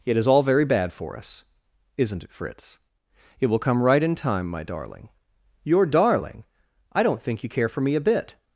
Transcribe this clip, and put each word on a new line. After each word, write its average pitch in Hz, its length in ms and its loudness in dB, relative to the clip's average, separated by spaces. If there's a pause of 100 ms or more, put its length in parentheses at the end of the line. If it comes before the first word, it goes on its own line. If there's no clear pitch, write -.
"It 117 120 0
is 113 100 2
all 135 160 6
very 135 220 2
bad 101 280 0
for - 240 -12
us; - 280 -18 (520)
isn't 104 260 -2
it, - 80 -20
Fritz?"" - 480 -14 (600)
It 131 80 2
will 113 120 2
come 123 220 2
right 135 220 4
in 165 120 0
time, 98 320 -2
my 85 160 -6
darling."" 69 460 -12 (540)
Your 180 220 2
darling! 151 580 0 (480)
I 202 120 0
don't 135 180 0
think 113 220 -6
you - 60 -8
care 117 200 0
for - 120 -4
me 139 140 0
a 156 60 0
bit." 214 340 -2 (200)